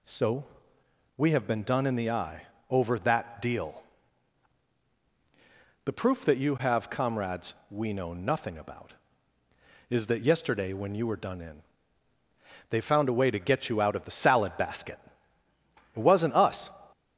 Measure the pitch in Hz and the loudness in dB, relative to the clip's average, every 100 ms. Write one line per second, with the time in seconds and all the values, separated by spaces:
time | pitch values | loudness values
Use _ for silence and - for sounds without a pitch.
0 | - - 117 127 - - _ _ _ _ | -14 -2 0 0 -8 -20 _ _ _ _
1 | _ - 156 151 101 110 101 127 135 123 | _ 0 2 2 0 -2 0 0 2 0
2 | 113 117 80 80 - _ _ 131 113 117 | 0 -2 -4 -10 -18 _ _ 0 2 0
3 | 120 117 - 98 117 117 78 - - _ | 2 2 0 -6 -2 -2 -4 -10 -20 _
4 | _ _ _ _ _ _ _ _ _ _ | _ _ _ _ _ _ _ _ _ _
5 | _ _ _ _ _ _ _ _ - - | _ _ _ _ _ _ _ _ -8 0
6 | 240 262 - 131 139 131 131 117 - - | 0 2 2 2 0 0 0 0 -2 -2
7 | 127 110 95 90 - - _ 101 110 98 | -2 0 -4 -4 -8 -16 _ -6 -4 -4
8 | 87 87 98 156 - 80 - - - - | -6 -6 -4 -4 -4 -12 -16 -18 -20 -20
9 | _ _ _ _ _ _ _ - _ 120 | _ _ _ _ _ _ _ -20 _ -2
10 | 107 117 120 165 - 104 95 98 101 104 | 0 0 2 2 0 -2 -2 -4 -6 -4
11 | 117 101 101 90 82 76 _ _ _ _ | -4 -4 -8 -10 -12 -16 _ _ _ _
12 | _ _ _ _ - - _ 113 - 151 | _ _ _ _ -20 -20 _ -4 2 2
13 | 135 120 131 104 92 131 - 107 104 101 | 4 2 2 2 0 0 0 0 2 0
14 | - - 151 127 98 - 87 - - - | -8 2 4 6 2 -2 -4 -4 -10 -14
15 | - _ _ _ _ _ _ _ _ 117 | -20 _ _ _ _ _ _ _ _ 2
16 | 123 190 160 135 185 - - - - _ | 4 6 4 4 4 2 -10 -12 -20 _
17 | _ | _